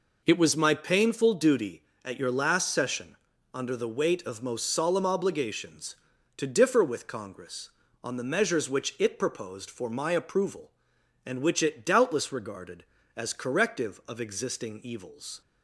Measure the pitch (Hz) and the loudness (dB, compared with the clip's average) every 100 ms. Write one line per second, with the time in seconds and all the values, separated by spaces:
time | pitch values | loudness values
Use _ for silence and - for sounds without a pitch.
0 | _ _ - 170 160 143 156 151 - 185 | _ _ 4 6 6 6 4 4 2 4
1 | 226 220 226 185 156 135 104 82 _ _ | 4 4 4 6 4 4 0 -8 _ _
2 | 131 127 127 127 143 180 - - 131 - | -10 -4 -2 0 2 2 2 0 0 -2
3 | 87 - _ _ _ 127 123 123 117 113 | -8 -20 _ _ _ -8 -6 -4 -4 0
4 | 160 175 - 110 127 117 - - 165 190 | 0 0 -4 -8 -6 -4 -2 0 2 2
5 | 185 185 185 180 113 - 87 78 - - | 0 0 0 -2 -4 -6 -12 -14 -16 -16
6 | _ _ _ - 135 127 254 247 156 117 | _ _ _ -8 -2 4 6 6 2 -2
7 | - 113 101 - 85 - - _ _ _ | -8 -10 -10 -14 -16 -16 -16 _ _ _
8 | 120 123 123 170 196 165 127 135 - - | -8 -6 -4 0 2 2 0 -2 -2 0
9 | - - 180 - 95 95 - - 120 120 | 0 2 -4 -4 -12 -12 -14 -8 -6 -4
10 | 151 175 - 190 190 - - _ _ _ | 0 -2 0 -2 -2 -6 -18 _ _ _
11 | _ _ - 127 151 175 156 123 110 208 | _ _ -10 -2 0 2 0 -2 2 4
12 | 254 147 - 131 107 95 90 87 _ _ | 4 2 -2 -6 -8 -12 -14 -16 _ _
13 | _ - 117 - 131 151 226 - 110 - | _ -10 -8 -6 -2 2 0 0 -6 -6
14 | - 117 110 95 127 - 117 107 120 113 | -12 -10 -8 -6 -8 -6 -8 -10 -10 -12
15 | 90 87 - - _ _ | -12 -16 -16 -16 _ _